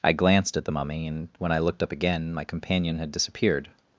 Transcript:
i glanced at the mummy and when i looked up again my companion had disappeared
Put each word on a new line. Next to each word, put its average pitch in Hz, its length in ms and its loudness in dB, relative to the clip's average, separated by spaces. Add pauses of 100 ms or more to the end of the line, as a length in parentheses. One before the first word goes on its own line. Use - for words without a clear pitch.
i 80 100 6
glanced 92 440 4
at 78 80 -2
the - 60 -2
mummy 76 380 -4
and 78 200 -6 (120)
when 85 120 -2
i 80 80 2
looked 85 240 0
up - 80 -2
again 82 420 -2
my 76 120 -6
companion 85 540 -2
had 76 120 -6
disappeared - 580 0 (300)